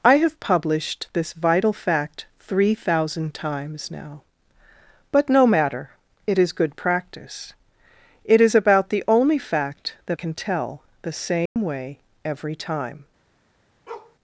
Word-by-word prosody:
I 255 +4 +9
have 315 0 0
published 155 - -1
this 165 -1 -3
vital 170 +6 +2
fact 155 -6 -3
three 200 +2 +1
thousand 160 -5 -2
times 150 0 -7
now. 150 -2 -13 0.9
But 285 -1 +3
no 265 -1 +7
matter, 155 - +1 0.3
it 200 -3 +1
is 180 -2 +3
good 160 -5 -1
practice; 180 0 -4 0.7
it 225 +1 +6
is 230 0 +6
about 195 -3 +5
the 210 - -1
only 255 +8 +5
fact 150 - -4
that 175 - -3
can 165 -2 -6
tell 160 -7 -5 0.2
the 165 - -6
same 175 +6 -3
way 140 -6 -6 0.2
every 150 0 -6
time. 145 -2 -7
170 Hz, 130 wpm, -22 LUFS, 155-210 Hz, 0.9 s, I